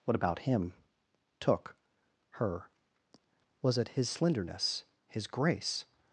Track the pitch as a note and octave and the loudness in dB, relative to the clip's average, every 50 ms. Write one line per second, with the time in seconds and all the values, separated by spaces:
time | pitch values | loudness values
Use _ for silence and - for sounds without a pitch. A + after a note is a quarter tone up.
0 | _ - A2+ G#2+ F#2 F2+ E2 - - C3+ B2+ G#2+ F2 F2+ - _ _ _ _ _ | _ 0 0 2 2 0 0 0 2 2 2 2 2 -2 -6 _ _ _ _ _
1 | _ _ _ _ _ _ _ _ - - G#2+ - - - - _ _ _ _ _ | _ _ _ _ _ _ _ _ 2 2 2 2 0 -14 -20 _ _ _ _ _
2 | _ _ _ _ _ _ - - A#2+ G2+ F2 E2+ - - _ _ _ _ _ _ | _ _ _ _ _ _ -4 -2 -2 -2 -2 -4 -8 -14 _ _ _ _ _ _
3 | _ _ - _ _ _ _ _ _ _ _ _ - C3 A#2+ B2 A2+ - - C#3 | _ _ -20 _ _ _ _ _ _ _ _ _ 0 0 2 2 -2 -2 0 -2
4 | B2 - - - E3 F3 D#3+ A2+ F2+ E2 F2 F#2 - - - - - _ _ _ | -2 -2 0 0 2 2 2 0 -2 -4 -4 -4 -4 -4 -4 -6 -12 _ _ _
5 | _ _ - A2+ G#2 - - B2 C#3 E3+ A#2+ F#2 - - - - - _ _ _ | _ _ -6 -6 -6 -4 -2 0 2 2 0 0 -4 -6 -8 -8 -10 _ _ _
6 | _ _ | _ _